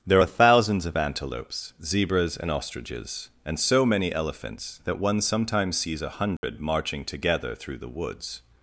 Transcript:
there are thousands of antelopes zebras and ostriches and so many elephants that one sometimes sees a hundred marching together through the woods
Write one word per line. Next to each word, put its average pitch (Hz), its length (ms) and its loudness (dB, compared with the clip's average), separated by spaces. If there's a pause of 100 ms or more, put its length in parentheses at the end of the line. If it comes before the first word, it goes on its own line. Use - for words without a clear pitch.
there 95 160 6
are 92 100 8
thousands 107 600 6
of 82 80 -4
antelopes 69 760 -4 (100)
zebras 90 540 2
and 82 160 -4
ostriches - 800 -8 (140)
and 80 140 -4
so 131 260 4
many 98 280 2
elephants - 720 -6
that 90 160 -4
one 104 200 2
sometimes 104 560 0
sees 78 260 -4
a 71 60 -4
hundred 69 520 -4
marching 76 440 -2
together 71 520 -2
through 65 220 -10
the 64 100 -10
woods - 520 -8 (220)